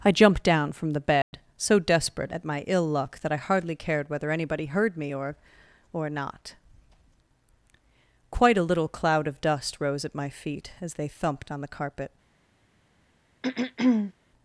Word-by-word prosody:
I 200 - +8
jumped 200 0 +8
down 160 -5 +4
from 160 -2 -4
the 150 - -1
bed, 145 -1 +2 0.2
so 215 - +5
desperate 170 -5 +2
at 165 0 -8
my 145 -2 -3
ill 180 -3 +3
luck 145 -2 -2
that 155 -1 -2
I - - +1
hardly 170 +2 0
cared 150 -2 -2
whether 150 +1 -3
anybody 155 -1 -2
heard 195 +4 +1
me 145 -2 -5
or 140 +1 -6 0.6
or 160 -3 -3
not. 145 -2 -7 1.8
Quite 240 -4 +6
a 180 - +4
little 165 -2 +1
cloud 155 -2 +1
of 145 -2 -6
dust 150 -6 0
rose 145 0 -2
at - - -9
my 140 0 -5
feet 145 +2 -9
as 170 -3 -8
they 150 0 -4
thumped 150 -2 -4
on 145 -1 -8
the 145 - -8
carpet. 140 -1 -8
155 Hz, 160 wpm, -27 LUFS, 145-170 Hz, 1.8 s, I